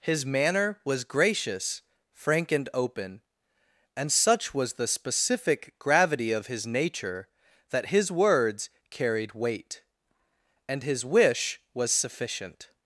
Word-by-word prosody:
His 160 -4 -1
manner 195 +10 +1
was 135 -3 -2
gracious, 140 - 0 0.3
frank 155 +2 -1
and 145 -3 0
open, 115 -6 -5 0.7
and 140 +3 -4
such 225 +8 +5
was 130 -6 -2
the 120 - -4
specific 170 - 0
gravity 145 -6 +3
of 110 -2 -3
his 115 -4 -6
nature 115 - -4 0.4
that - - -2
his 200 0 +2
words 170 - +2 0.2
carried 110 -1 -3
weight, 115 -1 -6 0.8
and 135 +1 -4
his 130 -3 -3
wish 225 - +3
was - - -1
sufficient. - - -2
135 Hz, 120 wpm, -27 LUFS, 115-170 Hz, 0.8 s, such